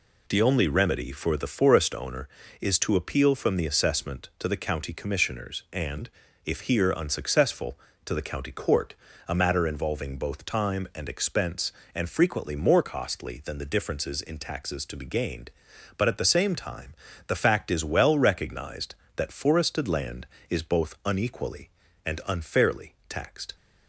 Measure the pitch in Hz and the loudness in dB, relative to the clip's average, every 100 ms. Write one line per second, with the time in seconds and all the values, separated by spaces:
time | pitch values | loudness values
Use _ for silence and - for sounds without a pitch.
0 | _ _ _ 101 117 135 85 78 95 62 | _ _ _ 4 6 6 4 4 2 0
1 | 62 64 85 78 - - 139 113 - 53 | -4 -2 0 0 -4 4 6 8 4 -4
2 | 65 64 65 - - - 98 95 - 95 | -8 -8 -12 -16 -20 -6 -2 0 2 0
3 | - 143 143 135 110 95 80 - 85 73 | 0 2 2 2 0 0 0 0 0 -2
4 | 73 65 - _ 92 95 - 80 - 87 | -6 -10 -12 _ -4 -4 -2 -4 -4 -8
5 | 101 95 - 62 - - _ 90 78 73 | -4 -2 -2 -2 -10 -14 _ -6 -4 -6
6 | 73 _ _ _ - - - 120 92 - | -10 _ _ _ -6 -6 0 2 2 0
7 | 78 - - 151 139 - 62 - _ _ | -4 -4 0 2 2 0 -8 -8 _ _
8 | - 78 - 71 - - - 151 - - | -4 -4 -2 -8 -8 -4 2 2 2 -16
9 | - - - 87 90 90 82 73 78 76 | -20 -18 -2 2 4 4 2 0 -2 -2
10 | 69 67 73 71 - 110 104 95 92 - | -6 -4 -4 -6 -4 -2 0 -2 -6 -8
11 | 76 - - 107 90 85 - - - 87 | -10 -6 -2 0 -2 -4 -8 -8 -12 -6
12 | 85 - 175 - - 73 95 175 - 67 | -4 2 2 2 -4 0 6 4 4 -8
13 | 62 - 65 65 76 73 71 104 - 73 | -8 -8 -8 -8 -8 -8 -2 -2 -2 -6
14 | 76 71 - 78 - 73 - 71 - 71 | -4 -6 -8 -10 -8 -8 -8 -8 -8 -10
15 | 67 113 110 60 60 _ _ - - - | -4 -4 -4 -8 -14 _ _ -20 -20 0
16 | 104 - - 170 202 180 - 57 - - | 0 2 2 4 2 -2 -6 -12 -14 -20
17 | - - - 95 117 107 - 85 78 85 | -20 -20 -6 2 4 4 2 -2 2 6
18 | 131 151 120 90 67 64 67 - - - | 6 6 4 2 -6 -6 -10 -10 -10 -12
19 | _ - 78 - 143 165 165 - 127 78 | _ -4 -4 0 2 4 2 -2 0 -2
20 | 62 60 - - _ 85 80 85 78 - | -2 -8 -14 -20 _ -4 2 0 0 -4
21 | 101 98 120 - 62 76 - _ _ _ | -2 -2 -2 -4 -8 -8 -16 _ _ _
22 | 80 78 - 90 - 131 107 57 - _ | -6 -6 -4 -4 0 4 4 2 -10 _
23 | _ - - - - - _ _ | _ -10 -10 -12 -14 -14 _ _